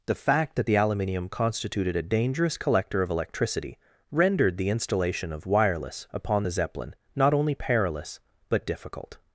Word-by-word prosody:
The - - +1
fact 145 +1 +1
that - - 0
the 105 -2 +3
aluminium 95 -3 +1
constituted 100 -5 -1
a - - 0
dangerous 125 - +1
collector 95 0 +1
of 90 - -1
electricity 80 -1 -3 0.3
rendered 170 - +4
the 95 +1 -1
installation 90 -6 -1
of 75 - -11
wireless 100 -4 +1
upon 105 -2 -1
the 90 - -2
Zeppelin - - -4 0.2
not 140 +1 +5
only 145 0 +2
perilous 100 - -1 0.3
but - - 0
difficult. - - -8
105 Hz, 155 wpm, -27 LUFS, 90-130 Hz, 0.3 s, not